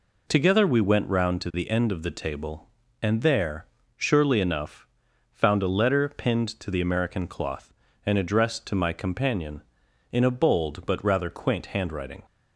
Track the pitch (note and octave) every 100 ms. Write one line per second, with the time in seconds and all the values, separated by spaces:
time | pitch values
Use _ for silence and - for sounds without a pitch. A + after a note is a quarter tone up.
0 | _ _ _ D3 E3+ G3 G3 A#2+ G2 G#2
1 | - F#2+ F2+ F2+ F2+ E2+ - A2+ A#2 F2
2 | E2 - D#2+ D2 D2+ D#2+ - _ _ _
3 | G#2+ A2+ D#3 B2 E2 D#2+ - _ _ _
4 | - D3 D3 A#2 F2+ D#2 D#2 - _ _
5 | _ _ _ _ G#2+ G#2 F#2 F#2+ A#2+ C#3+
6 | C#3+ - B2 A#2 A2+ - - F2+ F2 F2+
7 | F2+ F#2+ F2 - C#2 C2+ - _ _ _
8 | - G2+ F2 G#2 A2+ - - G2 E2+ E2+
9 | F#2+ F#2 C3+ G#2 D2+ D2+ _ _ _ _
10 | _ B2 B2+ B2+ D#3+ F#2+ D#2 C#2+ - F#2
11 | G#2 F#2+ E2+ - - G2 - G2+ F2 D#2
12 | C2+ C#2 - _ _